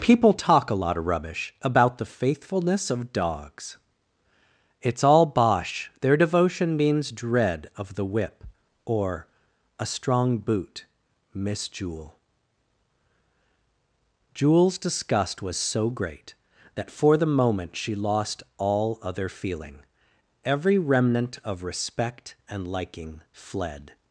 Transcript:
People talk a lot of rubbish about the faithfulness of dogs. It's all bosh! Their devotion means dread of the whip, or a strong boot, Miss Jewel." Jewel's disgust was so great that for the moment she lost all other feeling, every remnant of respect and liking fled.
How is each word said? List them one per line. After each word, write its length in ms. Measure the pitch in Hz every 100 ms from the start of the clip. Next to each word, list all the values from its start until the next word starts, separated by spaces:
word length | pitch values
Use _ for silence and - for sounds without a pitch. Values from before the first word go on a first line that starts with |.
People 320 | - 233 226
talk 380 | 185 - 156 -
a 40 |
lot 220 | 101 87 85
of 80 |
rubbish 480 | 82 82 78 78 - _
about 380 | 131 123 123 123
the 80 | 110
faithfulness 840 | - 127 151 - 190 175 196 -
of 240 | 123 123
dogs. 640 | 104 85 76 73 - - - _ _ _ _ _ _ _ _ _ _
It's 220 | 123 -
all 240 | 139 156 165
bosh! 640 | 131 113 95 85 - - _
Their 160 | 131 151
devotion 580 | 165 175 180 - 170
means 360 | 156 151 151 135
dread 580 | 110 117 120 104 82 80 -
of 200 | 95 92
the 100 | 98
whip, 400 | 110 90 _ - _ _ _ -
or 420 | 110 95 85 - _ _ _ _ -
a 80 | 110
strong 520 | - - 123 127 117
boot, 480 | 98 104 82 - - _ _ _ _
Miss 340 | 98 101 104 -
Jewel." 520 | - 92 80 78 _ _ _ _ _ _ _ _ _ _ _ _ _ _ _ _ _ _ _ _ _ _
Jewel's 420 | - 143 165 185 180
disgust 640 | 175 - - 110 92 -
was 160 | 95 85
so 320 | - 113 110
great 460 | 127 90 73 - _ _ _ -
that 160 | - -
for 260 | - 151 156
the 80 |
moment 500 | 160 139 123 101 85
she 200 | - -
lost 480 | 101 104 107 104 - - -
all 400 | 98 101 110 113
other 280 | 92 95 95
feeling, 480 | - 98 82 73 71 _ _ _ _ _ _
every 320 | 127 143 180 196
remnant 640 | 151 131 123 120 123 -
of 200 | 113 90
respect 720 | 90 - - - 117 120 - - -
and 200 | 101 90
liking 560 | 92 90 - 80 78 _
fled. 600 | - - 101 87 71 71 - _